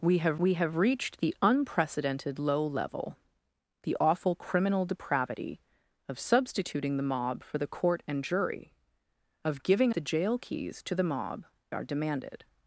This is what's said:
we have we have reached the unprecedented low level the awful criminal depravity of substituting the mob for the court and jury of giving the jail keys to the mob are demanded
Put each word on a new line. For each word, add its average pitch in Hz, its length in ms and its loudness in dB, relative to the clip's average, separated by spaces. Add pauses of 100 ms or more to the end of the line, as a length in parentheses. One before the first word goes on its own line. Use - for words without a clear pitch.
we 175 160 4
have 160 240 0
we 185 160 4
have 165 220 0
reached 240 440 0
the 160 220 0
unprecedented 151 960 0
low 147 300 0
level 127 480 -4 (680)
the - 180 0
awful 175 340 2
criminal 190 480 0
depravity - 800 -2 (480)
of 127 100 -8
substituting 156 800 0
the 139 60 0
mob 131 380 -2
for - 160 -6
the 147 80 0
court - 400 0
and 143 160 -4
jury - 520 -4 (720)
of 147 180 -2
giving 214 300 4
the - 60 0
jail 175 380 0
keys - 460 -8
to - 100 -4
the 180 100 2
mob 131 420 -2 (260)
are 101 140 -6
demanded 147 580 -4 (220)